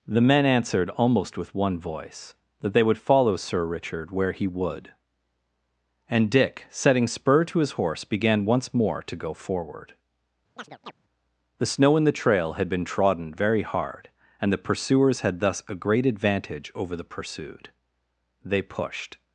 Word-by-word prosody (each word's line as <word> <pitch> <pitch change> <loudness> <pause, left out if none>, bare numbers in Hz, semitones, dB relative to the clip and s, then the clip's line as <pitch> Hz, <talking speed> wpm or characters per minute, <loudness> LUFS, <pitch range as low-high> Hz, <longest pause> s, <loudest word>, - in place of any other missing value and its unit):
The 115 +2 +2
men 140 +3 +6
answered, 120 -9 +2
almost 120 0 +1
with 90 - -8
one 100 -3 -1
voice, 80 -1 -11 0.3
that 105 -2 -3
they 115 - +6
would 110 -1 +2
follow 135 -3 +4
Sir 85 - -3
Richard 80 -1 -7
where 95 0 -1
he 100 - -4
would. 90 -1 -6 1.2
And 115 -2 +2
Dick, 130 +5 +2
setting 125 -4 +3
spur 135 +7 +3
to 175 0 -2
his 145 -3 0
horse, - - -3
began 110 -1 +1
once 125 +2 0
more 120 -3 0
to - - -10
go - - -7
forward. 90 -5 -8 1.7
The - - 0
snow 140 +3 +4
in 155 - +3
the 145 - +4
trail 80 -2 +1
had 90 +2 -3
been 90 -1 -2
trodden 85 -6 0
very 105 +3 +1
hard, - - -6 0.3
and - - +1
the - - +2
pursuers 135 -1 +2
had 95 -4 -2
thus 95 -3 0
a 105 - -8
great 105 +7 0
advantage 105 -6 -1
over - - -6
the - - -10
pursued. - - -12 0.7
They 100 +1 -1
pushed - - -8
105 Hz, 160 wpm, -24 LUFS, 95-125 Hz, 1.7 s, men